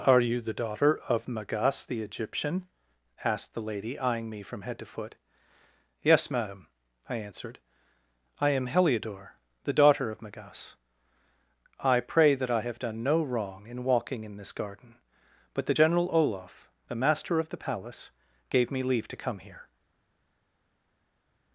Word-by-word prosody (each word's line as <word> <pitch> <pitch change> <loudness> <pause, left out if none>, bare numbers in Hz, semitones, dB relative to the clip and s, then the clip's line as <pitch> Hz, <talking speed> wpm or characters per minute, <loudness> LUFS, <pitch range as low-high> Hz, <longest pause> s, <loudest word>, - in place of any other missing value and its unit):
"'Are 130 -2 +8
you 120 0 0
the 110 -1 -4
daughter 120 +8 +2
of 120 -2 0
Magas, 115 +2 +1
the 120 -3 -4
Egyptian?' 130 - -3 0.6
asked - - -1
the 115 - -5
lady, 110 +3 -5
eyeing 115 -3 -1
me 105 -1 -8
from 100 - -10
head - - -6
to - - -9
foot. - - -9 0.9
"'Yes, - - +6
Madam,' 100 -6 -3 0.4
I 120 - -3
answered. 105 -4 -8 0.8
'I 145 - +4
am 135 -3 +1
Heliodore, 115 - +1 0.3
the - - -1
daughter 145 -4 +7
of 110 - -9
Magas. 105 -2 -5 1.0
I 130 -2 +4
pray 150 +4 +5
that 130 -2 -2
I 115 -2 +2
have 120 0 -6
done 115 -2 -4
no 150 +5 +3
wrong 105 -8 -4
in 125 +1 -8
walking 125 -2 +1
in 105 -2 -11
this 100 -1 -2
garden, 105 +4 -9 0.6
but - - -3
the - - +2
General 170 +3 +5
Olaf, 100 - 0 0.2
the - - -6
Master 155 +6 +2
of 160 0 0
the - - -7
Palace, 120 -2 -5 0.4
gave 125 -2 +3
me 130 -1 -1
leave 130 -3 0
to - - -7
come - - -5
here. - - -17
120 Hz, 155 wpm, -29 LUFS, 110-135 Hz, 1.0 s, Are